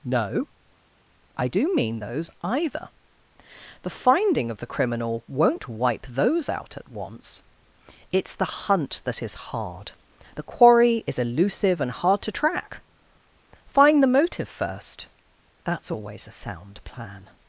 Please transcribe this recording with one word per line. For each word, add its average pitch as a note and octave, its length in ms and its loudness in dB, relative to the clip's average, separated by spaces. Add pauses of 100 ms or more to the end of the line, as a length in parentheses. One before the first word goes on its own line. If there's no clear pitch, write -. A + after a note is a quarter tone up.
"No, B2 440 -2 (880)
I C3 120 -2
do C4 260 0
mean A2+ 260 0
those, A#2+ 340 -4 (120)
either. C4 460 -4 (960)
The F#3 60 -6
finding C4 600 2
of A2+ 100 -6
the - 80 -10
criminal A#2 600 -2
won't D#3 420 0
wipe A#2 380 -2
those G3+ 420 0
out - 280 -6
at - 120 -14
once. G#2+ 540 -6 (680)
It's - 220 0
the - 120 -2
hunt - 600 -2
that A#2+ 160 -4
is A2+ 140 -6
hard. F#2+ 560 -8 (440)
The D3+ 80 -8
quarry A#3+ 640 6
is - 120 -4
elusive E3+ 600 2
and B2+ 100 0
hard F#3+ 320 2
to - 80 -4
track. - 500 -2 (840)
Find D4 360 6
the C4+ 60 6
motive C4 420 0
first; - 580 -4 (560)
that's - 280 -4
always G#2+ 360 -6
a - 40 -8
sound G2+ 540 -8
plan." G2+ 440 -14 (200)